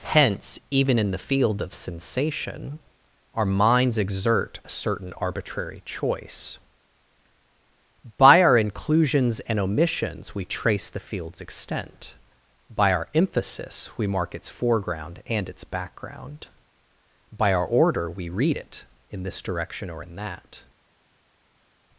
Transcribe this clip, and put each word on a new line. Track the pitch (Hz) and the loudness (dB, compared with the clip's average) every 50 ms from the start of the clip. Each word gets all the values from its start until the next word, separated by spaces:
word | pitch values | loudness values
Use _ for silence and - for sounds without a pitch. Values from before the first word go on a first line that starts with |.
| - | -8
Hence, | - - 151 143 117 98 - - - - - _ _ | 2 4 4 4 4 2 0 0 -2 -2 -2 _ _
even | 139 135 135 135 123 | 0 2 4 4 2
in | 113 107 101 | 2 2 0
the | 90 | -2
field | 87 - - 139 135 131 107 101 104 | -4 -2 -2 0 2 2 2 0 -2
of | 82 90 - | -4 -4 -4
sensation, | - - - 87 82 - - - 127 143 156 147 - - - - 101 110 131 147 160 _ _ _ _ _ _ _ _ _ _ _ | -4 -4 -4 -4 -4 -4 -2 0 0 0 -2 -2 -6 -8 -8 -10 -10 -10 -10 -10 -12 _ _ _ _ _ _ _ _ _ _ _
our | 113 107 | 0 0
minds | 98 98 98 104 113 123 123 131 127 113 | 2 4 4 4 6 6 4 4 2 2
exert | 113 101 98 98 95 101 117 113 101 98 - - - _ | 0 0 0 -2 0 2 2 2 2 0 -2 -10 -16 _
a | - | -4
certain | - - - 107 101 - 95 90 90 | -4 -2 -2 -2 -4 -4 -6 -12 -6
arbitrary | - 98 90 87 - - - - 101 90 82 82 87 _ | -4 -4 -4 -4 -6 -10 -8 -8 -6 -8 -8 -10 -12 _
choice. | - - - - 127 95 - - - - - - - - - _ _ _ _ _ _ _ _ _ _ _ _ _ _ _ _ _ _ _ _ _ _ _ _ _ _ _ _ _ 117 _ | -12 -8 -4 -2 -2 -2 -4 -6 -6 -6 -4 -4 -4 -8 -10 _ _ _ _ _ _ _ _ _ _ _ _ _ _ _ _ _ _ _ _ _ _ _ _ _ _ _ _ _ -20 _
By | - 135 135 151 180 | 6 8 10 10 10
our | 180 151 127 | 8 6 6
inclusions | 117 107 107 - - - - 151 160 160 135 - 139 127 120 110 - | 6 4 2 -4 -6 0 2 4 4 4 4 4 2 2 2 0 0
and | - - 113 104 | -2 -2 0 0
omissions | 98 95 101 127 170 170 - - 113 90 80 82 - - - | 2 2 2 2 2 2 2 -2 -4 -4 -6 -10 -12 -8 -6
we | 101 92 | -6 -6
trace | - - - - 117 107 101 - - | -6 -6 -2 0 0 0 2 0 -4
the | - - | -4 -6
field's | - - - 92 82 82 85 - | -8 -6 -6 -6 -6 -8 -10 -10
extent; | 90 - - - - - 165 131 - - - - - - - - _ _ _ _ _ _ _ _ _ | -8 -4 -2 -2 -2 -2 -4 -6 -6 -10 -14 -16 -16 -16 -16 -20 _ _ _ _ _ _ _ _ _
by | _ 107 - 104 98 | _ 0 2 4 4
our | 92 82 82 - - | 4 2 -2 0 2
emphasis | 156 190 190 - - - - - - - - - - - - - | 2 2 2 0 0 0 0 0 0 -4 -6 -6 -6 -6 -6 -4
we | - 107 | -2 -2
mark | 98 98 95 87 - - | 0 0 -2 -2 -4 -6
its | 85 - - | -10 -10 -10
foreground | - - 123 120 117 107 95 - 82 80 78 82 90 - - | -6 -2 0 2 2 2 0 -4 -6 -6 -8 -12 -12 -14 -6
and | - 117 107 95 | -4 -2 -2 -2
its | - 90 - - | -4 -8 -10 -8
background; | - - 92 90 - _ - - - - - 127 135 147 151 - - _ _ _ _ _ _ _ _ _ _ _ _ _ _ _ _ | -6 -6 -6 -6 -8 _ -14 -14 -12 -12 -12 -12 -12 -12 -14 -16 -20 _ _ _ _ _ _ _ _ _ _ _ _ _ _ _ _
by | 110 101 104 101 95 | -2 2 2 4 4
our | 90 90 | 4 2
order | - 117 123 160 175 139 - 85 82 | 2 4 4 4 4 2 0 -4 -4
we | 87 95 87 | -4 -6 -6
read | 85 87 98 135 165 131 | -4 0 0 2 2 2
it | - - - - - - _ _ _ _ _ | -2 -4 -10 -14 -16 -16 _ _ _ _ _
in | - 95 90 | -8 -6 -4
this | 92 - - | -4 -4 -4
direction | - - 90 85 85 - - - 107 90 | -4 -4 -2 -2 -4 -4 -6 -8 -8 -8
or | 82 80 | -8 -10
in | 78 87 85 | -10 -10 -10
that. | 92 104 101 87 - - _ - - - _ _ _ _ _ _ _ _ _ _ _ _ _ _ _ _ _ _ _ _ _ _ _ _ _ _ | -8 -8 -8 -10 -10 -14 _ -20 -20 -20 _ _ _ _ _ _ _ _ _ _ _ _ _ _ _ _ _ _ _ _ _ _ _ _ _ _